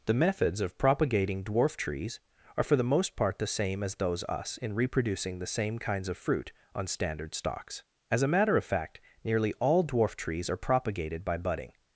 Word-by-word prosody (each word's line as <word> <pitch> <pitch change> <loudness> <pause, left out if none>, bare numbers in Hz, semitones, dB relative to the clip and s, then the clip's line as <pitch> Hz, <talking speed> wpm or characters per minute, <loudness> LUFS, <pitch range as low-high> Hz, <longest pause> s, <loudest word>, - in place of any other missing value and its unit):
The 110 - +3
methods 145 - +2
of 90 -2 -3
propagating 110 -9 +3
dwarf 115 +9 +2
trees 75 -1 -4 0.4
are - - +4
for 150 - +5
the 125 - +2
most 145 +9 +2
part 95 0 0
the 110 - -1
same 100 -1 -1
as 100 0 -3
those 90 -3 -1
us - - -4
in 115 -4 -5
reproducing 105 -6 0
the 90 - -6
same 110 0 -1
kinds 100 -4 -3
of 90 - -4
fruit - - -2 0.2
on - - -3
standard 80 0 -3
stocks. - - -5 0.3
As 115 +4 +3
a - - +4
matter 200 +7 +5
of - - 0
fact 90 -5 -3 0.2
nearly 110 -2 +1
all 155 +9 +5
dwarf 120 -9 +2
trees 85 +2 -4
are - - -1
propagated 100 -11 -1
by 85 -3 -1
budding. 90 +1 -4
105 Hz, 195 wpm, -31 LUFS, 90-130 Hz, 0.4 s, for